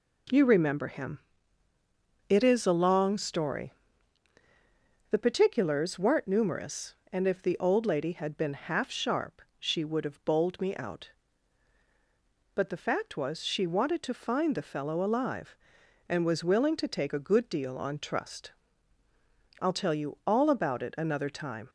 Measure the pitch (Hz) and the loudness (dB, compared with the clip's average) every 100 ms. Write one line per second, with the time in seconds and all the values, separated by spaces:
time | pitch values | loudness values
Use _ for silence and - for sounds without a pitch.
0 | _ _ - 262 262 196 151 143 135 - | _ _ 2 4 8 6 6 0 -6 -8
1 | 131 151 _ _ _ _ _ _ _ _ | -10 -10 _ _ _ _ _ _ _ _
2 | _ _ _ 202 254 247 196 170 180 190 | _ _ _ 4 6 4 2 4 4 4
3 | 196 208 - 180 147 123 127 _ _ _ | 2 -2 -4 -4 -4 -4 -10 _ _ _
4 | _ _ _ _ _ _ _ _ _ _ | _ _ _ _ _ _ _ _ _ _
5 | _ 208 240 233 415 - 175 143 170 - | _ 0 2 4 4 4 0 0 -2 0
6 | 196 311 - 196 208 - - - - _ | 2 2 2 0 2 -2 -8 -10 -12 _
7 | _ 185 190 185 185 170 180 202 220 151 | _ 0 0 0 -2 0 2 2 2 0
8 | 160 151 151 151 156 139 - 170 - - | -2 -4 -8 -2 -4 -4 -4 -4 -2 -6
9 | 254 165 - _ _ _ - - 151 156 | -2 -2 -4 _ _ _ -6 -4 -2 -2
10 | 147 139 - 156 175 - 190 - 117 78 | -4 -6 0 2 2 -2 -6 -6 -10 -12
11 | - _ _ _ _ _ _ _ _ _ | -18 _ _ _ _ _ _ _ _ _
12 | _ _ _ _ _ - 190 175 - 311 | _ _ _ _ _ -4 -4 -4 -2 -4
13 | 440 - 135 165 - - 180 180 277 330 | -4 -6 -6 -6 -6 -2 0 0 0 -2
14 | - 240 - 254 330 175 - 151 143 160 | -6 -8 -4 0 0 -2 -4 -6 -4 -2
15 | 196 233 240 107 - - _ _ _ _ | 0 0 -2 -6 -10 -20 _ _ _ _
16 | - 175 165 165 170 208 294 320 302 - | -4 0 0 0 2 2 2 0 -4 -2
17 | 143 147 143 214 240 165 127 131 135 147 | -2 -4 2 2 2 -4 -4 -6 -6 -6
18 | - - - - - _ _ _ _ _ | -4 -6 -6 -16 -18 _ _ _ _ _
19 | _ _ _ _ _ - 185 180 190 151 | _ _ _ _ _ -4 -4 -2 -2 -2
20 | 147 - - 220 302 269 160 120 123 - | -4 -6 0 4 4 2 0 -2 -6 -4
21 | 160 143 143 - 147 110 113 | -2 -2 -4 -6 -8 -8 -10